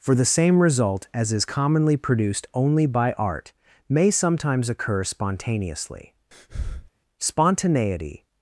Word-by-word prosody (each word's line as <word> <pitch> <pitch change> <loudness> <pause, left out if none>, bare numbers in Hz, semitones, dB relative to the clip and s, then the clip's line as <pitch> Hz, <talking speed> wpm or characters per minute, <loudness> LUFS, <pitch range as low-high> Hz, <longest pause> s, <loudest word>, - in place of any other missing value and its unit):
For 135 - +2
the 130 +1 +2
same 175 +6 +5
result 125 - +1
as 115 -2 -2
is 105 -2 +1
commonly 150 +4 +1
produced 110 -7 -2
only 150 +4 +2
by 125 -2 0
art 100 -8 -5 0.4
may 165 +9 +4
sometimes 150 - 0
occur 105 -4 -3
spontaneously. 100 - -6 1.1
Spontaneity 130 - 0
125 Hz, 115 wpm, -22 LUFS, 105-155 Hz, 1.1 s, same